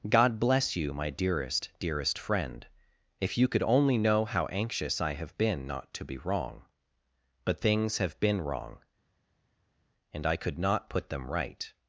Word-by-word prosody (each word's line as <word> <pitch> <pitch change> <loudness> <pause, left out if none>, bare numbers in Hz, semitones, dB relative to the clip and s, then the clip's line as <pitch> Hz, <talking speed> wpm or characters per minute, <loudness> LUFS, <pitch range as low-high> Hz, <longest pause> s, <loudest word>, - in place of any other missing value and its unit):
"God 115 +1 +6
bless 130 +3 +3
you, 75 -5 -2
my 75 +1 -3
dearest, 80 -4 -1
dearest 75 -5 0
friend! - - -2 0.5
If 95 +4 -2
you 125 +1 +6
could - - +1
only 130 +1 +5
know 110 0 +4
how 95 -6 0
anxious 105 +5 -2
I 75 -2 0
have 80 +1 -9
been 105 -12 0
not 70 0 -7
to - - -7
be 65 - -7
wrong. 65 - -4 0.8
But - - 0
things 110 0 +2
have 90 -5 -2
been 105 -2 +3
wrong, 70 -4 -6 1.3
and 75 +1 -7
I 80 0 +2
could - - -4
not - - 0
put - - -3
them 65 -3 -6
right." - - -4
95 Hz, 165 wpm, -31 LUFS, 75-110 Hz, 1.3 s, God